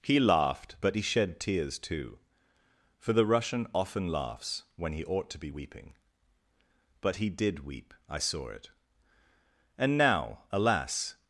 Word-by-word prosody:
He 145 0 +5
laughed, 115 -6 +3
but 100 +2 +1
he 105 - +1
shed 95 -2 +1
tears, 95 - -2
too... - - -7 0.8
for 115 - -1
the 115 -1 +6
Russian 115 +1 +2
often 95 0 -1
laughs 80 -2 -4
when 80 -2 -4
he 80 +1 -6
ought 95 +1 -3
to - - -9
be 75 -1 -9
weeping. 70 -1 -13 1.1
But - - +1
he 105 +1 -1
did 90 -7 -2
weep; 70 -2 -13
I - - -6
saw - - -1
it. - - -14 1.1
And 140 +3 +2
now, 145 -2 +4
alas!" - - +1
100 Hz, 150 wpm, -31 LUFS, 80-115 Hz, 1.1 s, the